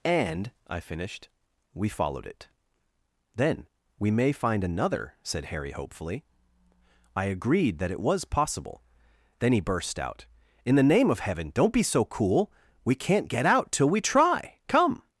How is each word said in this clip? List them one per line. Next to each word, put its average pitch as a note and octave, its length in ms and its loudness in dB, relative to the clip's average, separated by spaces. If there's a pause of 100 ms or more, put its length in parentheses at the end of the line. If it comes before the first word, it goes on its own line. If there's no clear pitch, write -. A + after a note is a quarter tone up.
"And," A2 480 0 (160)
I F2 120 -6
finished, - 500 -10 (440)
"we G#2 160 -4
followed C#2 360 -4
it." - 220 -18 (880)
"Then C3+ 320 -2 (320)
we G#2 120 2
may A#2+ 200 4
find A2+ 320 0
another," F2+ 600 -2
said C#2+ 220 -6
Harry C#2+ 260 -8
hopefully. D#2+ 520 -10 (920)
I F#2+ 100 -2
agreed G2+ 540 0
that F2+ 120 -2
it F#2 80 -8
was D#3+ 260 -2
possible. - 560 -4 (580)
Then B2 140 2
he A2+ 60 4
burst F2 400 -4
out: B1+ 260 -8 (400)
"In B2+ 100 4
the C#3 80 6
name F#3+ 260 6
of B2 100 0
Heaven, E2 340 -6
don't F#3+ 200 2
be A#3 100 2
so A#2+ 220 0
cool! A#2 460 0 (320)
We C3 120 2
can't F#3 320 0
get A#2+ 180 -2
out A3+ 260 2
till C#3 180 2
we G#3 120 2
try. - 540 2 (120)
Come! D#4+ 360 2 (160)